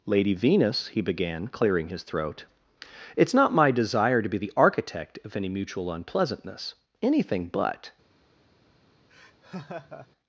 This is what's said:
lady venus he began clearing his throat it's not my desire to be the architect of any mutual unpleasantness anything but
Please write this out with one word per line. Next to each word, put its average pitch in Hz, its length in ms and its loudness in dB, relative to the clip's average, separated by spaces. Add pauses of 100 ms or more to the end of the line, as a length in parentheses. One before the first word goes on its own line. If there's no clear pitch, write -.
lady 101 280 2
venus 117 540 2
he - 140 -2
began 85 460 -4
clearing 92 420 0
his 87 140 -10
throat 78 420 -6 (680)
it's 160 180 4
not 262 200 4
my 147 180 6
desire 117 500 2
to 104 80 -4
be 104 80 -2
the 98 200 -6
architect 131 680 2
of - 120 -14
any 98 140 -2
mutual 95 420 -4
unpleasantness 95 840 -6 (260)
anything 196 460 0
but 87 440 -4 (2500)